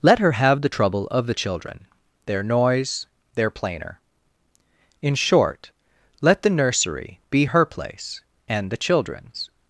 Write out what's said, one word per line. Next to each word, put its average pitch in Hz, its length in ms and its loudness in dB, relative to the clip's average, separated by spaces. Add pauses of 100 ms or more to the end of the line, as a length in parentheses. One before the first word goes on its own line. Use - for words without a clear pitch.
Let 156 140 8
her 196 140 2
have 135 320 2
the 143 120 -2
trouble 98 360 -2
of 127 180 -2
the 117 80 -4
children, - 540 -8 (380)
their 101 180 -4
noise, 123 640 0 (260)
their 110 160 0
plainer; 87 500 -10 (1000)
in 143 140 0
short, - 560 2 (500)
let 170 220 4
the 208 80 2
nursery 127 680 -2 (120)
be 139 140 4
her 160 220 2
place, - 540 -14 (300)
and 104 220 -4
the - 120 -6
children's. - 680 -2 (180)